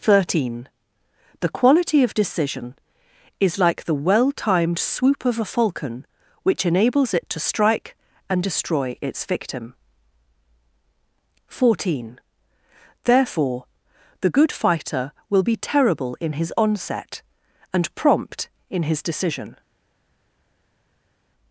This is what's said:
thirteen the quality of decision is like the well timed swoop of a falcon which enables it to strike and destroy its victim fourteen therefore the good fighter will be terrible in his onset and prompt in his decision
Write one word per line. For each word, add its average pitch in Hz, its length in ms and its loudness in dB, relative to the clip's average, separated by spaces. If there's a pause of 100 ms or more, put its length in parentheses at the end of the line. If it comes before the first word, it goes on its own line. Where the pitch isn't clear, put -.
thirteen 147 640 0 (720)
the 175 80 0
quality 302 520 4
of 247 140 0
decision 143 580 -2 (680)
is 190 200 0
like 175 240 2
the 147 180 -2
well 214 300 2
timed 175 480 0
swoop - 460 0
of 240 120 0
a 226 80 -2
falcon 151 640 -4 (340)
which - 240 0
enables 226 480 2
it - 160 -4
to - 100 -8
strike - 560 -2 (320)
and 180 140 0
destroy 143 580 -4
its - 260 -6
victim 123 500 -8 (1700)
fourteen 156 760 0 (840)
therefore 160 640 0 (560)
the 180 100 2
good 302 200 4
fighter 160 600 -2 (180)
will 190 140 2
be 226 120 0
terrible 180 640 0
in 156 140 -4
his 165 240 -4
onset 208 640 -2 (500)
and 175 220 -2
prompt - 560 0 (220)
in 180 100 -2
his 156 220 -2
decision 139 520 -4 (2000)